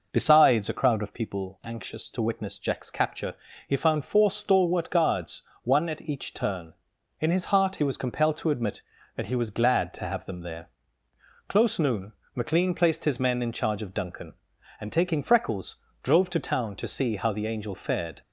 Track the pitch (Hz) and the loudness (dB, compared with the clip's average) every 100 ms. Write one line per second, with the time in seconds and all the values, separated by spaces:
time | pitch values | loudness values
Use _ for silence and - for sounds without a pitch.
0 | _ 117 - 156 147 117 101 - 127 110 | _ 0 6 8 8 4 0 0 2 2
1 | 104 - 110 98 92 - - 117 - 110 | -4 -4 -4 -4 -6 -10 -10 -8 -8 -6
2 | - - 110 110 101 - - - - - | -6 -2 -2 -2 -4 -4 -4 -4 -6 -2
3 | 123 - 95 - - - _ 139 160 156 | -4 -2 -6 -8 -20 -20 _ 0 2 0
4 | - 208 208 - - 190 175 175 - 170 | 2 2 4 0 2 2 4 0 0 2
5 | 156 98 82 - _ _ 123 139 170 151 | 2 0 -2 -8 _ _ 2 2 2 -6
6 | 151 143 - - 113 95 82 _ _ _ | -6 -4 -6 -2 -2 -2 -8 _ _ _
7 | _ _ 160 185 - 196 190 185 143 - | _ _ 0 0 2 2 2 0 -2 0
8 | 127 - 156 151 160 143 110 - _ _ | -4 0 0 0 -2 0 -2 -4 _ _
9 | _ - 101 123 113 - 120 120 87 - | _ -8 -4 -2 -2 2 2 2 -2 -6
10 | 90 92 - 90 85 82 - _ _ _ | -6 -6 -6 -8 -6 -8 -12 _ _ _
11 | _ _ _ _ _ 202 226 - 143 110 | _ _ _ _ _ 2 2 2 0 0
12 | 98 _ _ - 117 165 185 180 170 156 | -6 _ _ -6 0 2 0 2 2 2
13 | 156 127 127 123 120 - 117 104 101 98 | -2 0 0 0 -2 -2 -2 -2 -4 -4
14 | 90 - 85 - _ _ - - 107 160 | -6 -8 -14 -16 _ _ -20 -10 -2 -2
15 | 180 151 - 233 - 101 - - _ _ | 0 -2 2 2 2 -6 -6 -12 _ _
16 | 131 160 185 160 - 139 110 98 110 - | 2 2 4 -4 -2 -4 -4 -6 -4 0
17 | 127 104 113 104 107 110 104 95 - 120 | 0 0 -2 -2 -4 -4 -6 -6 -4 -2
18 | 85 78 _ | -4 -10 _